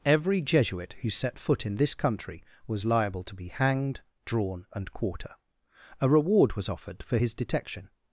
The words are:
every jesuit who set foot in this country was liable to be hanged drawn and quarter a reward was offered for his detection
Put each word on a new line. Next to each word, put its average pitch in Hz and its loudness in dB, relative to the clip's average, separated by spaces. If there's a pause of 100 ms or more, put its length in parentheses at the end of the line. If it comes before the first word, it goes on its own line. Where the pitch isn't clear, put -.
every 160 4
jesuit 120 2
who 113 -2
set - -2
foot - 0
in 104 -2
this 143 0
country 113 -2 (220)
was 104 -4
liable 107 0
to - -12
be 90 -12
hanged 135 -2 (240)
drawn 95 -2
and 95 -6
quarter - -6 (640)
a 131 2
reward 156 6
was 101 -4
offered - -8
for 120 0
his 117 2
detection - -6 (220)